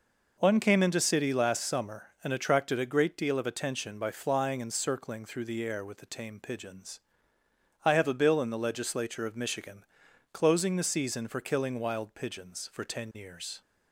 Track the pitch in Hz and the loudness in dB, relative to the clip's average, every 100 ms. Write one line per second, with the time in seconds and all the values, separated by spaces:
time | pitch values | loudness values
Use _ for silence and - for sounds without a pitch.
0 | _ _ _ _ 185 214 214 196 185 170 | _ _ _ _ 4 6 6 6 6 4
1 | - 156 139 131 120 117 - 135 104 107 | 2 2 4 4 2 2 -2 -2 -4 -10
2 | - _ 147 131 - 139 135 127 127 143 | -16 _ -4 -2 4 4 4 -2 2 2
3 | 160 - 147 139 120 - 143 131 107 104 | 2 0 -2 0 -2 -4 -4 -4 -8 -6
4 | 107 - - 135 135 131 117 - - 131 | -6 -4 0 2 0 -2 -4 -4 -2 -4
5 | - 113 110 127 117 113 113 107 98 104 | -4 -10 -8 -8 -4 -4 -2 -4 -8 -14
6 | - - 113 107 - 120 98 95 95 - | -12 -10 -10 -12 -10 -10 -10 -14 -16 -18
7 | _ _ _ _ _ _ _ _ 160 151 | _ _ _ _ _ _ _ _ 4 4
8 | 143 127 147 156 120 113 117 113 120 131 | 2 4 4 4 0 -2 -2 -2 -4 -2
9 | 117 - 113 110 120 - 104 101 _ _ | -4 -4 -6 -4 -4 -6 -10 -18 _ _
10 | - _ _ - 160 170 190 185 165 160 | -20 _ _ 2 4 4 2 0 0 -2
11 | 131 120 113 127 - 139 131 123 113 113 | -2 -4 -4 -6 -2 0 0 -2 -2 -4
12 | 104 - 120 - 90 90 - - 104 - | -6 -8 -8 -8 -12 -14 -12 -10 -8 -8
13 | 113 107 95 87 - - _ _ _ | -8 -12 -16 -14 -14 -14 _ _ _